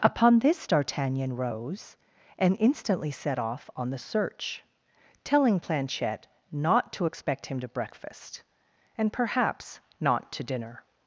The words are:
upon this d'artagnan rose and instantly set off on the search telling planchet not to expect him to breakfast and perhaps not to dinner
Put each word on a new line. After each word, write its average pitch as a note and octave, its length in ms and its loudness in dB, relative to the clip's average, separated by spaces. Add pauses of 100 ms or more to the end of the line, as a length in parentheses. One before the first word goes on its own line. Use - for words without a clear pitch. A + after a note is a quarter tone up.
upon A#3 360 6
this C#4+ 280 2
d'artagnan C3+ 680 0
rose A#2+ 640 -6 (400)
and F#3 220 4
instantly G#3 520 2
set C3+ 260 -2
off A#2 380 -4
on B2 140 -2
the C3+ 80 -4
search - 680 -4 (600)
telling B3+ 360 4
planchet C3+ 680 -2 (260)
not D#3+ 420 0
to F3+ 120 -2
expect - 440 -4
him C3+ 120 -4
to B2 80 -6
breakfast - 760 -10 (520)
and A3 160 0
perhaps - 680 -2 (200)
not C3+ 320 0
to - 120 -8
dinner A#2+ 400 -6 (240)